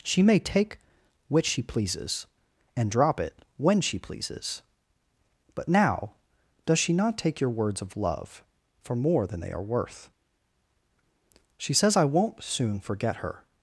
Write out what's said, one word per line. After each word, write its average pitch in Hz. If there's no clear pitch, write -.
"She -
may 208
take -
which 151
she -
pleases, -
and 113
drop 135
it -
when 180
she -
pleases." -
"But -
now, 165
does 160
she -
not 214
take 160
your 135
words 110
of 101
love 90
for -
more 131
than 95
they 90
are 87
worth?" 107
"She -
says -
I 165
won't 170
soon 104
forget 104
her." -